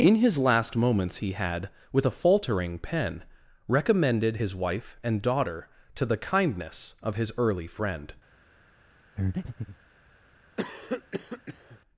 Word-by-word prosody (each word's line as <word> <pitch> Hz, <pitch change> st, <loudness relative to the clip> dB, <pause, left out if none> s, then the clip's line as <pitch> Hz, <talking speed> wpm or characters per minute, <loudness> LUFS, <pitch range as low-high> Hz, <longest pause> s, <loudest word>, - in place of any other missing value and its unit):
In 190 Hz, +6 st, +9 dB
his 225 Hz, -, +5 dB
last 115 Hz, -3 st, +4 dB
moments 115 Hz, -6 st, +2 dB
he 100 Hz, -3 st, -3 dB
had, 90 Hz, -1 st, -3 dB, 0.2 s
with 135 Hz, 0 st, +3 dB
a -, -, -2 dB
faltering 105 Hz, -, +3 dB
pen, -, -, -3 dB, 0.4 s
recommended 125 Hz, -, +3 dB
his 105 Hz, -4 st, -3 dB
wife 95 Hz, +4 st, -4 dB
and 110 Hz, -3 st, 0 dB
daughter 125 Hz, -8 st, -1 dB, 0.3 s
to -, -, 0 dB
the -, -, +1 dB
kindness 130 Hz, -, -1 dB
of 110 Hz, -1 st, -3 dB
his 115 Hz, -1 st, -1 dB
early 105 Hz, -9 st, +1 dB
friend. 85 Hz, -6 st, -6 dB
110 Hz, 110 wpm, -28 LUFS, 95-130 Hz, 0.4 s, In